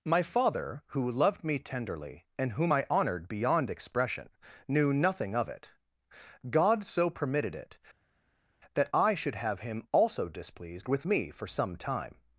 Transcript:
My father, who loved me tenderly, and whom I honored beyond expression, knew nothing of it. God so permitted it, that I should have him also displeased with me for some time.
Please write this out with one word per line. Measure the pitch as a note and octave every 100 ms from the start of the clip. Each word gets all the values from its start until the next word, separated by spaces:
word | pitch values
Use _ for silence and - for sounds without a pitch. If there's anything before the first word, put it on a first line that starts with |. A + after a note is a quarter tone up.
My | D#3 E3+
father, | E3+ B3 B3+ A2 C#2 C#3+ _
who | C3+ B2
loved | A#2+ F3 F#3+
me | D#3 C#3+
tenderly, | - B2+ A2 D#2+ D2 D#2 _
and | - C3
whom | G#2 E3+
I | C#3 -
honored | F3+ D3 F2+ E2+
beyond | G#2 A#2 E3 A#2+
expression, | F2 - A#2+ B2+ - - _ - - -
knew | C#3+ D3
nothing | C#3 F3 F#3 G2
of | A2+ A2+
it. | - - _ _ _ _ - - - B2+
God | D#3 F#3 A3+
so | G3+ - E3+
permitted | D#3+ C3+ D3 A2
it, | D#2 - - - - _ _ _ _ _ _ -
that | - C#3
I | D3 G3+
should | F#3 D3 G2+
have | A2+ G2
him | A#2 A2 -
also | D#3+ A3 - F2
displeased | E2+ D#2 - F2 F2 B2
with | C3+
me | F3 G3 D#2
for | - -
some | - A2 F2
time. | - B2 C2 - _